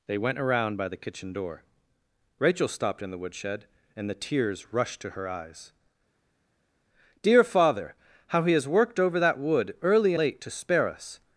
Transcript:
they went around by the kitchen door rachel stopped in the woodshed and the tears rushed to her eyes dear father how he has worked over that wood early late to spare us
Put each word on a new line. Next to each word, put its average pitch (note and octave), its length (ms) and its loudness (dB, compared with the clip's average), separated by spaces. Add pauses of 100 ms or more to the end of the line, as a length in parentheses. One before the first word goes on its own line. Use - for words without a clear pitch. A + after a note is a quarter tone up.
they G#2 100 -4
went B2 220 -2
around A#2+ 380 0
by G2 100 -2
the F#2 100 -8
kitchen - 360 -12
door F2+ 300 -8 (760)
rachel E3 280 2
stopped - 340 -4
in F#2+ 100 -8
the F2+ 60 -8
woodshed F#2+ 480 -8 (300)
and G#2 140 -6
the G2+ 60 -4
tears A2 580 -4
rushed A#2 280 -2
to G2 100 -10
her F#2+ 160 -10
eyes E2 460 -12 (1500)
dear A#3 220 8
father D3+ 520 2 (360)
how E3+ 120 2
he E3+ 100 4
has C#3 160 2
worked A3 300 2
over F3+ 200 2
that E3+ 200 2
wood C#3 420 0
early G3 360 4
late D3+ 240 -2
to A#2+ 100 -14
spare D3+ 380 0
us - 320 -14 (160)